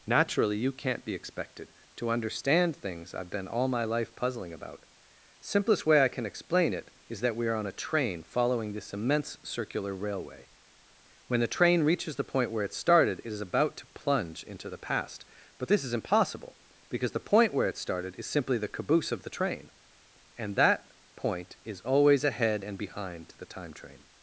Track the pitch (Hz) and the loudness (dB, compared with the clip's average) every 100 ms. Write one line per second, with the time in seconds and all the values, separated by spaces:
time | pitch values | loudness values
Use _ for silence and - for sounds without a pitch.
0 | - 123 160 - 110 107 127 131 131 - | 2 2 4 2 2 2 -2 -2 -4 -4
1 | - 92 - - - - 80 - - - | -4 -6 -6 -8 -10 -10 -16 -18 -20 -6
2 | 117 117 110 - 139 165 175 147 98 85 | -2 0 -2 -4 2 2 2 -2 -8 -8
3 | 85 92 90 101 95 117 131 123 113 113 | -8 -10 -6 -6 -4 -2 0 0 0 -2
4 | 117 - 127 123 87 80 - 76 - _ | -4 -4 -4 -4 -10 -10 -12 -14 -20 _
5 | _ - _ _ - 202 202 202 156 151 | _ -20 _ _ -2 0 2 2 6 6
6 | 131 - 110 - - 180 156 90 - - | 6 2 -6 -8 0 2 2 0 -8 -20
7 | - 104 120 113 117 110 101 - - 156 | -12 -2 -2 0 0 0 -2 -6 -2 0
8 | 123 85 80 123 123 123 107 104 - 101 | 0 -2 -4 0 2 2 -2 -6 -6 -4
9 | 117 151 143 - - - 110 110 98 95 | 0 0 -2 -12 -8 -8 -4 -4 -4 -4
10 | 104 98 76 67 - - _ _ _ _ | -4 -4 -8 -12 -20 -20 _ _ _ _
11 | _ - _ 120 117 - 175 175 151 143 | _ -20 _ 0 0 4 4 6 4 2
12 | - 143 - 135 113 110 101 - - 170 | -2 -6 -2 0 0 -2 -4 -2 4 6
13 | 123 92 117 104 98 123 151 - - - | 6 0 -6 -6 -2 0 0 -2 -18 -6
14 | - 135 85 78 - 98 98 90 - 135 | 0 0 -2 -8 -12 -10 -10 -10 -4 -4
15 | - - - - - _ 127 196 135 117 | -4 -14 -18 -20 -20 _ 2 2 2 -4
16 | - 220 190 - - - - - _ 120 | 2 4 4 -2 -14 -16 -20 -20 _ -2
17 | 120 107 - 214 233 139 104 - - 90 | -2 -2 4 4 6 4 0 0 -4 -4
18 | 92 92 - 147 127 120 104 - 101 165 | -4 -8 -2 -2 0 -2 -2 -6 2 2
19 | - 104 - - 185 98 107 - _ _ | 2 -6 -6 -4 -4 -4 -12 -20 _ _
20 | _ _ _ - 104 101 156 202 - - | _ _ _ -10 -4 4 4 4 -4 -20
21 | _ - 120 90 90 - 113 95 120 139 | _ -4 -2 -2 -6 -12 -10 -8 2 6
22 | 147 143 143 110 113 107 101 98 101 - | 8 6 4 0 0 0 -4 -6 -6 -6
23 | 95 85 76 - - - 87 76 69 67 | -8 -8 -14 -16 -12 -10 -12 -12 -16 -20
24 | - _ | -20 _